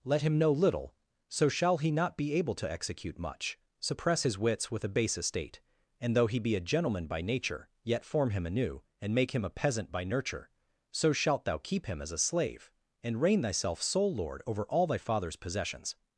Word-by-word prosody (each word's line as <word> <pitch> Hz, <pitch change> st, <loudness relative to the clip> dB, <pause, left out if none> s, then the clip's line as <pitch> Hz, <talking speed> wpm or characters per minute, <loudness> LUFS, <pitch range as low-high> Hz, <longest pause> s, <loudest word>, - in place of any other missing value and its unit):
Let 145 Hz, +2 st, +2 dB
him 155 Hz, 0 st, +4 dB
know 160 Hz, -1 st, +6 dB
little, 165 Hz, +5 st, +2 dB, 0.3 s
so 150 Hz, -, +4 dB
shall 175 Hz, +6 st, +3 dB
he 160 Hz, +1 st, +1 dB
not 165 Hz, +4 st, +1 dB
be 145 Hz, 0 st, -1 dB
able 180 Hz, +4 st, +1 dB
to -, -, -4 dB
execute -, -, -6 dB
much: -, -, -5 dB, 0.2 s
suppress 170 Hz, -1 st, +1 dB
his 125 Hz, -10 st, +1 dB
wits 115 Hz, +2 st, +1 dB
with 110 Hz, -1 st, -4 dB
a 100 Hz, -, -5 dB
base 115 Hz, -2 st, +3 dB
estate, -, -, -3 dB, 0.4 s
and 120 Hz, -1 st, 0 dB
though 120 Hz, -1 st, +6 dB
he 125 Hz, +3 st, -1 dB
be 115 Hz, -1 st, +1 dB
a 95 Hz, -, -1 dB
gentleman 95 Hz, -, 0 dB
by 80 Hz, -, -3 dB
nature, 120 Hz, +8 st, -2 dB
yet 120 Hz, +1 st, -1 dB
form 140 Hz, -5 st, +1 dB
him 90 Hz, -4 st, -2 dB
anew, 95 Hz, -, -2 dB, 0.2 s
and 100 Hz, +2 st, -2 dB
make 130 Hz, +1 st, +3 dB
him 130 Hz, -5 st, -1 dB
a 95 Hz, -, -2 dB
peasant 115 Hz, -, -1 dB
by 90 Hz, 0 st, -3 dB
nurture: 95 Hz, -, -3 dB, 0.4 s
so 160 Hz, -, +4 dB
shalt 145 Hz, 0 st, +2 dB
thou -, -, 0 dB
keep 195 Hz, -2 st, -4 dB
him 75 Hz, -, -5 dB
as 75 Hz, +4 st, -7 dB
a 85 Hz, -, +4 dB
slave, -, -, -1 dB, 0.3 s
and 115 Hz, -1 st, -3 dB
reign 195 Hz, +4 st, +5 dB
thyself -, -, -1 dB
sole 195 Hz, -1 st, +3 dB
lord -, -, -5 dB
over 110 Hz, -2 st, -2 dB
all 175 Hz, +4 st, +3 dB
thy -, -, 0 dB
father's 105 Hz, -8 st, -2 dB
possessions. -, -, -4 dB
125 Hz, 210 wpm, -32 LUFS, 105-155 Hz, 0.4 s, know